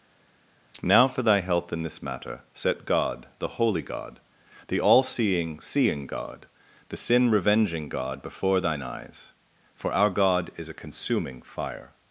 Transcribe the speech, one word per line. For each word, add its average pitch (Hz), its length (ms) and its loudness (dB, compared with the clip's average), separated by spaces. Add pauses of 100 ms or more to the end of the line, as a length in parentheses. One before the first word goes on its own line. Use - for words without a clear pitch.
(800)
Now 107 260 6
for 131 140 -4
thy 107 180 4
help 87 320 0
in 82 100 -4
this 80 200 -6
matter, 64 400 -8 (120)
set - 320 -2
God, 67 420 0 (120)
the 82 160 -6
holy 107 260 2
God, 57 380 -10 (480)
the 95 120 0
all 113 240 6
seeing 85 560 0
seeing 85 460 0
God, 60 400 -8 (420)
the - 80 -6
sin 120 360 2
revenging 95 580 2
God, 67 340 -6
before 95 380 0
thine 78 220 -2
eyes; 58 500 -12 (420)
'for - 180 -4
our 101 180 2
God 92 460 2
is 80 140 -8
a - 100 -14
consuming 76 600 -4
fire.' 65 500 -8 (200)